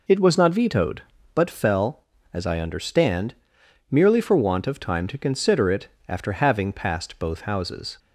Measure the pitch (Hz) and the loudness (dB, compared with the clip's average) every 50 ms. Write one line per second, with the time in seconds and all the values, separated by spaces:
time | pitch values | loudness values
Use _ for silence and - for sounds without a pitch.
0 | _ - 196 196 185 180 165 185 180 170 175 226 240 220 - 101 85 - - - | _ 4 4 6 6 4 6 6 4 4 4 2 0 2 2 0 0 0 -2 -10
1 | - _ _ _ _ _ _ 151 175 - - - - 110 101 95 101 123 151 _ | -16 _ _ _ _ _ _ 0 0 0 -2 -2 0 2 2 2 0 -2 -4 _
2 | _ _ _ _ _ _ - 87 - 90 82 82 82 82 80 82 - - - 165 | _ _ _ _ _ _ -10 -6 -4 -2 -2 -2 -4 -4 -6 -8 -10 -2 0 2
3 | 165 120 87 87 101 120 - _ _ _ _ _ _ _ _ _ _ _ 131 143 | 2 2 0 -2 -4 -6 -10 _ _ _ _ _ _ _ _ _ _ _ 2 4
4 | 180 208 220 240 214 - 214 160 107 95 90 92 - 131 143 - - - 90 82 | 4 4 4 2 2 2 2 2 2 2 0 0 -2 -4 -8 -8 -6 -4 -2 -2
5 | 87 92 - 139 - 139 135 - - - 208 147 104 90 95 - - - _ _ | -2 -4 -8 -6 -4 -4 -4 0 0 0 2 2 2 2 0 -2 -4 -12 _ _
6 | _ - 92 92 - 107 95 - 143 143 123 107 95 98 - - - 101 85 82 | _ -8 -8 -6 -6 -6 -2 2 2 2 2 2 -2 -4 -6 -4 -4 -4 -4 -4
7 | - - - _ - 82 80 - - 104 104 98 90 - - - - - - _ | -8 -12 -8 _ -6 -6 -6 -6 -6 -4 -4 -4 -4 -6 -10 -12 -12 -14 -16 _
8 | _ _ | _ _